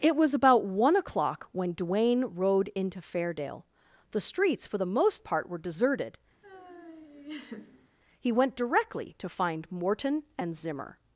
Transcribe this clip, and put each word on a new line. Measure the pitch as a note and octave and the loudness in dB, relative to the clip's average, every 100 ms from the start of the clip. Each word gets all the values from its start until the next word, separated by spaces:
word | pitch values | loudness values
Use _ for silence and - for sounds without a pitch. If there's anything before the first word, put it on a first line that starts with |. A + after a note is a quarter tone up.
It | D#4 | 4
was | D4 D#4 | 4 2
about | B3+ C4+ B3 | 6 6 6
one | G3 F#3+ B3+ | 4 2 4
o'clock | F#4 - F3+ C#3+ D#3 - | 4 2 -2 -2 -2 -8
when | F3+ F3+ | -4 -4
Duane | F3 F3 G3 A#3 B3 B3+ | -4 -2 2 2 2 -2
rode | F3 F#3+ G3 F#3+ | 0 2 2 0
into | G3 F#3+ F#3 | -4 -6 -6
Fairdale. | - F3 E3+ D#3+ C#3 A#2+ _ _ _ _ _ | -8 -4 -4 -6 -8 -10 _ _ _ _ _
The | F3+ | -4
streets | - - F#4+ A#3+ | -4 0 2 0
for | - G3+ | -4 -4
the | |
most | F3+ G#3+ G#4 - | 0 2 2 2
part | - D#3+ - | -2 -4 -2
were | F3 | -8
deserted. | E3+ D#3+ B3+ C4 A2+ - _ _ G4+ F#4+ F4+ F4 E4+ D#4+ D4+ C#4+ C#4+ D4+ - G#3 - - _ _ _ _ | -6 0 2 2 -4 -10 _ _ -20 -20 -20 -20 -18 -20 -20 -18 -14 -14 -12 -14 -16 -20 _ _ _ _
He | B3 | 0
went | A#3 C4 | 4 2
directly | - A#3+ F4+ A4+ D#3 - - | 0 0 0 0 -8 -10 -10
to | F#3 | -10
find | - F3 D#3+ E3 | -2 -2 -2 -8
Morton | F3+ F3 G#3+ C#4 D4+ D4 - | -4 -2 0 0 -2 -4 -8
and | E3+ | -6
Zimmer. | D#3+ D#3+ C#3+ G#2+ - _ | -4 -4 -6 -10 -16 _